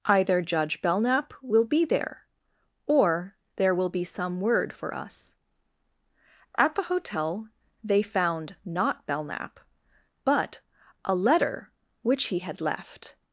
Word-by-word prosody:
Either 190 -3 +5
Judge 160 -2 -1
Belknap 245 +11 +2
will 225 -3 +4
be 305 +8 +3
there, - - -2 0.6
or 195 - +3 0.2
there 190 -1 +3
will 185 0 +1
be 180 0 -2
some 180 +1 -2
word 230 +4 +2
for - - -7
us." - - -1 1.2
At - - +5
the 395 - 0
hotel 220 - -3 0.4
they 205 -2 +4
found, 175 -7 -1
not 180 +1 -1
Belknap, 150 +1 -5 0.6
but - - +1 0.4
a 190 - +2
letter 240 - +2 0.3
which 260 +4 +3
he 180 - -1
had 175 -4 -9
left. - - -5
190 Hz, 125 wpm, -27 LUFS, 175-230 Hz, 1.2 s, Either